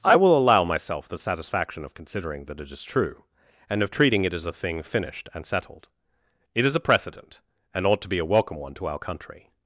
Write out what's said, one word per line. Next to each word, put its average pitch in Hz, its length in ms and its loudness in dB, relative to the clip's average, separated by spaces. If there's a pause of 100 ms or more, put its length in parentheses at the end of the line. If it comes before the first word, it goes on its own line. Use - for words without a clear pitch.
I 202 120 8
will 190 200 8
allow 120 280 6
myself 80 440 -4
the 87 120 -10
satisfaction 85 680 -4
of 71 80 -16
considering 78 520 -10
that 73 140 -12
it 71 120 -12
is 69 120 -14
true, - 400 -2 (460)
and 104 140 0
of 101 80 -2
treating 113 340 4
it 87 80 0
as 85 140 -6
a 82 60 -6
thing 82 280 -6
finished - 500 -6
and 82 140 -12
settled. - 440 -8 (680)
It 117 100 2
is 139 100 0
a 160 40 2
precedent; - 600 0 (320)
and 92 140 -4
ought 101 160 4
to - 60 -12
be 92 100 -2
a 82 80 0
welcome 98 320 2
one 69 180 -10
to 92 120 -8
our 76 100 -6
country. 78 540 -12 (140)